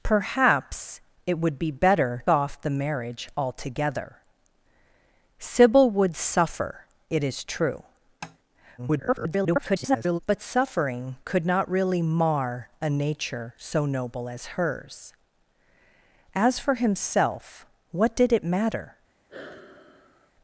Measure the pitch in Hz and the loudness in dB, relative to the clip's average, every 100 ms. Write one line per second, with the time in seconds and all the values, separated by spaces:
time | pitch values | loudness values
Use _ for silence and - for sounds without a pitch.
0 | - 214 185 - 247 139 - - - - | 6 4 2 4 4 4 0 -14 -14 -18
1 | _ _ - 165 165 139 160 135 185 196 | _ _ -2 0 0 0 -4 2 4 4
2 | 123 123 - 156 143 - 151 139 143 143 | 2 0 2 2 0 -4 -4 -2 -2 -4
3 | 117 120 - - 131 - 160 123 147 127 | -6 -10 -8 -4 -4 -4 -8 -2 -2 -2
4 | - - _ _ _ _ _ _ _ _ | -8 -16 _ _ _ _ _ _ _ _
5 | _ _ _ _ - - 240 269 262 196 | _ _ _ _ -8 6 8 8 6 4
6 | 190 156 - - 165 - 87 - _ _ | 0 0 -2 0 0 -2 -8 -10 _ _
7 | _ 160 139 - - - 156 - - _ | _ -2 -2 -4 -10 -4 -2 -4 -16 _
8 | _ _ - _ _ _ - - 123 151 | _ _ -18 _ _ _ -20 -12 -2 -2
9 | - 254 160 196 190 170 - 190 - 269 | 0 -2 0 -2 0 0 0 -4 0 0
10 | 175 170 - 202 - 247 262 - 143 123 | 0 -2 -2 -4 0 -2 0 -2 -2 -4
11 | 127 127 - 185 165 185 - 185 185 180 | -8 -10 -4 -2 0 0 0 -2 0 0
12 | 165 165 160 151 127 123 - _ 156 143 | 0 2 2 0 -2 -6 -10 _ -2 0
13 | 147 151 - 123 117 _ - 160 147 135 | -2 -4 -6 -8 -10 _ -4 -2 0 -2
14 | 123 123 120 120 - - 165 127 - - | -4 -8 -8 -10 -10 -4 -2 -4 -12 -20
15 | - _ _ _ _ _ _ _ _ _ | -20 _ _ _ _ _ _ _ _ _
16 | _ _ _ 185 233 254 - 247 233 196 | _ _ _ 2 2 2 -2 0 0 0
17 | - 202 135 98 - - - _ _ 160 | 0 2 2 -2 -14 -20 -20 _ _ 0
18 | 226 - 247 220 160 185 220 104 143 - | 0 4 4 4 0 -2 -2 -4 -10 -20
19 | _ _ _ - - - - - - _ | _ _ _ -18 -18 -18 -20 -20 -20 _
20 | _ _ _ _ | _ _ _ _